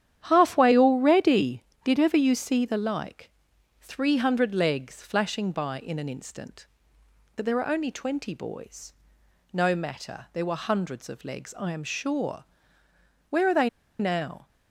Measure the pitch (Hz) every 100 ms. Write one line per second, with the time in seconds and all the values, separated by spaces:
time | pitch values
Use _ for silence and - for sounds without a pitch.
0 | _ _ - 330 339 - 247 247 262 262
1 | 269 349 359 240 135 123 _ _ - 262
2 | 330 320 262 254 - 254 240 214 214 185
3 | - - - _ _ _ _ _ - -
4 | 277 285 262 247 233 196 165 139 131 -
5 | - 202 202 - 202 160 143 135 - 156
6 | 147 131 - - - - - _ _ _
7 | _ _ _ - 214 240 - 320 294 -
8 | - 285 - 143 117 - - - - _
9 | _ _ _ _ _ 185 180 175 156 131
10 | - - 131 180 175 165 - 202 175 127
11 | - 127 135 131 127 - 185 160 147 -
12 | 277 294 233 - _ _ _ _ _ _
13 | _ _ _ 311 381 330 247 _ _ -
14 | 190 175 143 - - _ _